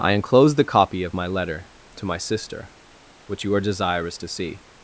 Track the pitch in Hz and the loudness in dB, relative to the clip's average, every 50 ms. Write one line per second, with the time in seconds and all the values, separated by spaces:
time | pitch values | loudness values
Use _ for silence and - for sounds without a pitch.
0 | 82 92 101 104 101 - 127 127 139 151 147 147 143 - - 107 95 - - 92 | 2 2 2 2 2 4 6 6 6 6 6 2 0 4 4 4 4 4 2 -6
1 | 92 85 82 92 90 90 95 92 90 85 78 78 90 - - - - - - - | -4 -4 -4 -6 -4 -4 -2 -4 -4 -4 -6 -10 -12 -18 -20 -20 -20 -20 -16 -10
2 | - 95 85 85 - - 110 107 - - - - - - - - - - - - | -6 -6 -6 -6 -4 -4 -4 -6 -6 -10 -14 -14 -14 -18 -20 -20 -20 -20 -20 -20
3 | - - - - - - 101 - - 101 101 101 95 104 98 90 98 90 87 87 | -20 -20 -20 -20 -10 -10 -10 -6 -2 0 0 2 2 0 -2 0 0 0 0 -2
4 | 85 85 - - - 82 - - 92 80 - - - - - - | -4 -6 -8 -10 -12 -12 -8 -6 -6 -6 -8 -12 -18 -20 -20 -20